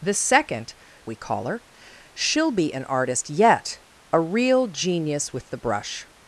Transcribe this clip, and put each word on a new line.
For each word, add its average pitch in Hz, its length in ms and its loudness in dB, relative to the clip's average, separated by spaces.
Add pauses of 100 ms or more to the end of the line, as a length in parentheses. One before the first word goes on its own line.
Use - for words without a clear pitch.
The 190 140 -2
second, 135 580 0 (320)
We 113 120 -8
call 104 300 -4
her. 147 180 -6 (500)
She'll 311 380 0
be 175 200 0
an 131 120 -6
artist 127 440 -2
yet! 190 520 4 (320)
A 165 80 4
real 247 460 2
genius 165 680 -4
with 127 160 -8
the 131 80 -8
brush." 104 500 -6 (200)